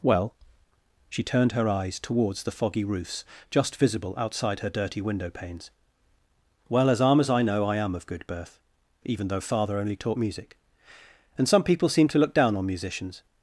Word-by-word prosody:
Well," - - +3 0.8
she - - -3
turned 125 -1 +2
her 115 -1 +1
eyes 95 -2 -3
towards 100 -4 -1
the - - -4
foggy 110 -2 -2
roofs 100 -4 -5 0.3
just - - +1
visible 110 -8 0
outside 110 -3 -3
her 100 - -3
dirty 100 -1 -4
window 100 -4 -4
panes, 85 -1 -13 1.0
"well, 130 +2 +4
as 125 -1 +3
arm 135 +3 +7
as 140 -2 +2
I 120 -1 +4
know 105 -2 +1
I 105 +1 0
am 105 -3 -2
of 90 - -9
good 85 -1 -10
birth, 85 -2 -11 0.5
even 105 -5 -3
though 95 0 -3
father 105 0 -1
only 100 0 -3
taught 110 +3 -3
music; 110 -6 -5 0.8
and 130 - +2
some 205 -2 +6
people 175 -1 +3
seem 155 -1 +6
to 150 +1 +1
look 150 -1 +4
down 110 -4 +5
on 95 -1 -3
musicians. 95 -1 -6
105 Hz, 190 wpm, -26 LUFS, 95-120 Hz, 1.0 s, arm